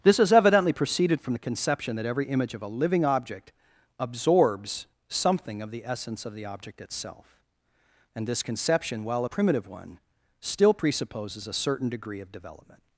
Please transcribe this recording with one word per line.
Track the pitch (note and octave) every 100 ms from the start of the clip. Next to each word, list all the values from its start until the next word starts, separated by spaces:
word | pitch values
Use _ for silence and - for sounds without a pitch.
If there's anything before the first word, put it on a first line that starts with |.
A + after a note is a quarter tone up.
This | F#3+ G#3
has | F#3+
evidently | A3+ G3+ G3+ F3+
proceeded | - C#3+ - F3 D#3
from | -
the | A#2+
conception | B2+ A#2 - D3 - A2+
that | A2+
every | B2 C3+
image | C3+ B2+
of | A2
a | G2+
living | A2+ E3+ F3+
object | D3 C3+ B2 G2 - _ _ _ _ -
absorbs | B2 A#2+ D#3+ F3+ C3 G2 G#2 - - _ _
something | - F3+ F#3 - G#2
of | A2
the | A#2
essence | A2 B2 - A2
of | A#2+
the | G#2+
object | G#2 G2+ - -
itself, | - - G2+ - _ _ _ _ _ _ _ _ _
and | - A2
this | A#2+
conception, | - A2 - D#3+ - A2+
while | G#2+ A#2+
a | B2
primitive | - G3+ C3 G2
one, | F#2 F2+ F2 _ _ _ _
still | - - G3+
presupposes | G#3 D#3 - B2 A2+ G#2 G#2 G#2
a |
certain | G2+ C#3+ C#3 B2+
degree | A#2+ G#2+ G2+
of | F#2
development. | F#2+ E2+ D2+ _ - _